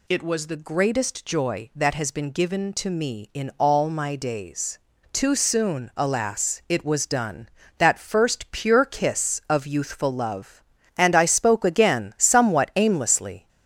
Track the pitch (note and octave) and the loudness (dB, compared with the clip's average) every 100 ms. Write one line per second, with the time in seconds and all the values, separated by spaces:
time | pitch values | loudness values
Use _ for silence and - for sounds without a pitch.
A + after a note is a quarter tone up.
0 | _ F3+ E3 E3 D#3 D#3 D#3 D#3+ G3+ G#3+ | _ -6 -2 -4 -4 -10 -6 0 0 0
1 | D#3+ - - E3 B2+ G2+ A2+ D3 D3 D3 | -2 -6 -4 -2 -2 -4 -10 0 0 0
2 | D3+ - C#3+ C3+ F3 G3 G3 G3 G3 E3+ | -6 -4 -6 -4 -2 -2 -6 -6 -6 -4
3 | D3 A2 G#2 C#3+ C3+ - C#3+ D3 D#3 D#3 | -4 -8 -12 -10 -10 0 2 2 0 -4
4 | C#3+ C#3+ B2+ A2+ F2 - - - _ _ | -6 -4 -6 -6 -8 -8 -8 -10 _ _
5 | _ - C4+ C#4 - A3+ G#3+ C#3 A#2 - | _ -2 0 0 0 0 0 -2 -6 -4
6 | C#3 C3 G#2+ G2+ - - _ E3+ D3 D3+ | -2 0 -4 -4 -6 -6 _ -4 0 -2
7 | - C3+ A2+ E2+ A2 - - _ E3 - | -2 -4 -4 -8 -18 -20 -20 _ 4 4
8 | - G#3+ A#3 - - - A3 A#3 C4+ - | -2 2 2 0 -8 -6 4 4 4 -2
9 | D#3+ G#2+ - - - D3+ C#3+ C#3+ C3+ - | -2 -2 -4 -4 -2 -2 0 -4 -4 -4
10 | C#3+ B2+ A#2 G2 - - _ _ _ - | -4 -2 -4 -6 -10 -20 _ _ _ 0
11 | F3+ F3 E3+ - A#3 A3 F#3 E3 G#3+ B2 | 4 4 4 2 4 4 2 4 4 2
12 | G2+ - - A#3+ A#3 D#3 B2+ - A3 F3 | -4 0 4 6 6 4 2 2 2 2
13 | A2+ - G2 F2+ _ _ | 0 -2 -4 -14 _ _